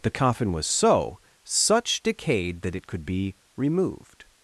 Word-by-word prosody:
The 110 - 0
coffin 120 -6 +1
was 80 -3 -3
so - - +3 0.2
such 230 +3 +3
decayed 105 - -2
that 90 0 -5
it - - -10
could 85 -6 -9
be 95 +3 -4 0.2
removed. 160 +7 -3
110 Hz, 150 wpm, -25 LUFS, -, 0.2 s, so